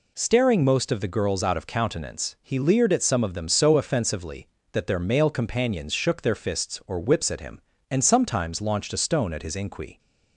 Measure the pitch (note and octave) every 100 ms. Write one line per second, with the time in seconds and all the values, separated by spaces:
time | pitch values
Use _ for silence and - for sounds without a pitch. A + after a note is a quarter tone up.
0 | _ - - A#3 C4 G#3+ C3+ C3+ - G#2
1 | F#2+ G#2+ G2+ G2 F#2+ E2 - A#2 A2+ E2+
2 | C2 A1 - - _ C3+ C#3+ A3 A#3 E3
3 | - B2+ G#2+ F2 D#2+ - D3+ D3+ - B2+
4 | A2 G2+ E2+ C2+ - _ _ A2 G2+ F#2
5 | F2+ C3 D#3 C#3 A2+ A#2+ B2 F2+ D2 -
6 | - E3 B2 G#2 - E2 - - - F2+
7 | F2+ E3 - E2 C#2 A1+ _ _ _ C3
8 | - A#3+ A#3+ G2+ E2 E2 G#2+ G#2 - F#2
9 | - D#3+ G2 D#2 D#2 F#2+ G2 - D2 -
10 | _ _ _